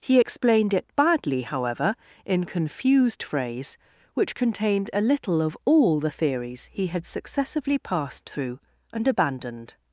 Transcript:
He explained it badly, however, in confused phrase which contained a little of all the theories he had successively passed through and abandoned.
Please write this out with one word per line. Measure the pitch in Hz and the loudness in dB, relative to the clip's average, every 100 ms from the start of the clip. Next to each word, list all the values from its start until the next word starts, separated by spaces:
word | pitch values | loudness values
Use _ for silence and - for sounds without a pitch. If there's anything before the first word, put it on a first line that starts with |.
He | - 262 | 4 4
explained | - - 240 220 208 | 4 0 2 4 4
it | 196 - | 0 0
badly, | - 302 330 151 131 | 2 2 2 0 -2
however, | 120 143 123 120 156 233 _ _ | -2 -4 -2 0 -2 -2 _ _
in | - 180 | -2 -2
confused | 175 170 156 - 254 277 247 - | -2 -4 -4 -2 2 4 2 -2
phrase | - 147 123 120 139 - _ _ _ | -4 -4 -2 -4 -8 -10 _ _ _
which | - 208 | -2 -2
contained | - 240 214 214 202 196 | 0 -2 0 0 0 -2
a | 208 | -2
little | 220 285 - 165 | 0 0 0 0
of | 156 - | 0 -2
all | - 320 214 151 | 2 4 4 2
the | 151 | -2
theories | - 151 127 120 123 - | 0 -2 0 -6 -10 -12
he | - 185 | -6 -4
had | 175 | -4
successively | - - - - 269 302 277 285 | -6 -8 -4 -4 -2 -4 -2 -4
passed | - 175 139 - - | -2 -4 -4 -8 -8
through | - 127 123 _ _ _ | -6 -6 -8 _ _ _
and | 226 226 | -2 0
abandoned. | 233 151 131 123 117 117 _ _ | 2 0 -2 -8 -10 -16 _ _